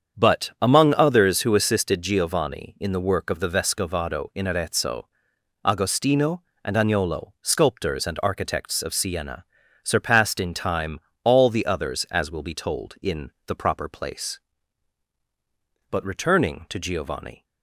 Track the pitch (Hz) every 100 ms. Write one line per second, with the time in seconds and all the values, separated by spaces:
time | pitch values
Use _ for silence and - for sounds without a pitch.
0 | _ - 110 82 - _ 113 147 156 -
1 | 151 120 95 90 117 104 - 110 - 92
2 | 87 101 85 90 73 - - - 101 92
3 | 92 90 - 87 92 92 - - 87 90
4 | 85 78 73 - 95 87 82 - 65 60
5 | - _ _ _ _ _ - 101 95 -
6 | 139 143 147 175 _ _ - 101 107 104
7 | 90 78 - _ - - 147 - 80 67
8 | - 80 101 92 - 80 - - 82 -
9 | 95 85 71 62 _ _ _ _ - 110
10 | - 117 110 - 90 85 95 82 80 76
11 | _ _ 120 127 127 110 - 90 76 62
12 | - 87 76 80 76 82 90 67 50 -
13 | 95 78 67 _ - 90 92 80 73 -
14 | 73 - - - _ _ _ _ _ _
15 | _ _ _ _ _ _ _ _ _ 101
16 | 92 92 165 185 95 69 - 98 87 85
17 | 71 69 - - _ _